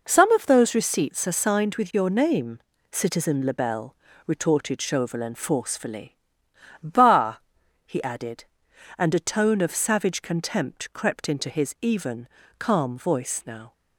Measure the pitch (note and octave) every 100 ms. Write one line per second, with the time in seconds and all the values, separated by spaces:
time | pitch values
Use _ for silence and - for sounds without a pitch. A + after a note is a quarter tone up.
0 | - - G4+ A4+ - B3+ A#3 A3+ - -
1 | D3 - - E3+ A3 G#3 G#3+ - G3 G#3
2 | F#3 G3+ D#4 A3+ A#2 A#2 _ _ _ -
3 | F#3 F3 D#3+ C#3+ C3+ C3 B2 A2 A2 _
4 | _ - - D#3+ E3+ D3 - C3+ - C#3+
5 | B2 A#2+ A#2 A#2 - C#3+ - - A#2+ G#2+
6 | C#3 _ _ _ _ _ - - D#3 A#3+
7 | B3 F3 A2 - _ _ _ _ _ -
8 | B2+ A#2+ A#2+ A#2 - _ _ - - -
9 | E3 F3 - A3 G#3+ G#3+ E3+ - - G#3+
10 | G3 - - E3+ - G#3 C3+ - - -
11 | G#3+ - - C#3+ C3+ D#3 C#3 - A#3 G#3+
12 | C3 A#2 - _ - _ - G3 C3 B2
13 | F3+ C#3 A#2+ - - A2+ A2+ _ _